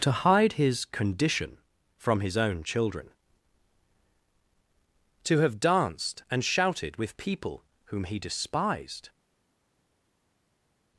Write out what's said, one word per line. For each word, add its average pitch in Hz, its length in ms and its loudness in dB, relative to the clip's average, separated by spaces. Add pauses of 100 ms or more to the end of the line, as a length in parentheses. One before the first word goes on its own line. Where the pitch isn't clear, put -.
To 139 100 2
hide 202 420 4
his 135 320 2
"condition" 101 720 -2 (360)
from 107 260 0
his 98 140 -4
own 104 280 0
children! 101 480 -4 (2250)
To 156 160 4
have 123 180 2
danced 156 720 0
and 123 120 0
shouted 180 540 -2
with 110 200 -6
people - 480 -8 (200)
whom 101 200 -6
he 104 120 -6
despised! 98 920 -6 (1900)